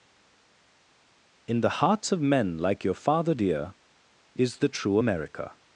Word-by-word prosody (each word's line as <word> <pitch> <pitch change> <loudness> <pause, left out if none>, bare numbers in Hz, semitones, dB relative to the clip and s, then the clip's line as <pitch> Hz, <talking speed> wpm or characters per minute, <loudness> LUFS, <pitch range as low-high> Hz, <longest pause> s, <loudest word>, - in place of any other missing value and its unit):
In 115 0 0
the - - 0
hearts 210 0 +2
of 190 - +1
men 130 - +2
like 95 +4 -1
your 95 -2 +1
father, 165 +3 +1
dear, 90 - -2 0.6
is 125 -1 -1
the 145 - +2
true 105 -6 0
America.' 105 -8 -2
115 Hz, 135 wpm, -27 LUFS, 95-145 Hz, 0.6 s, hearts